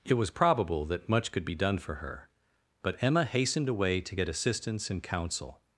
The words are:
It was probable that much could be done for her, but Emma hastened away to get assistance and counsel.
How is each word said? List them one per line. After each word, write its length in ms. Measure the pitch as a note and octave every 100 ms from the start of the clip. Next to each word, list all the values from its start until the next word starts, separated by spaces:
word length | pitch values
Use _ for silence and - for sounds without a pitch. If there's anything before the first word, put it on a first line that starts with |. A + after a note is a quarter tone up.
It 120 | -
was 160 | B2 G#2
probable 540 | - E3+ C#3+ F2 D#2+
that 220 | D#2 F2 -
much 240 | A2+ -
could 140 | G2
be 100 | E2+
done 220 | E2+ G2 F#2+
for 180 | -
her, 340 | D#2 C#2 - - _ _ _ _ _
but 200 | - -
Emma 220 | B2 E3
hastened 460 | C#3+ B2+ C3 D#3 C3+
away 320 | G#2+ F#2+ F#2
to 140 | -
get 160 | F#2+ E2+
assistance 600 | D#2+ B2 G#2+ - G#2+ -
and 140 | F#2
counsel. 580 | - F2+ E2+ - C2 - _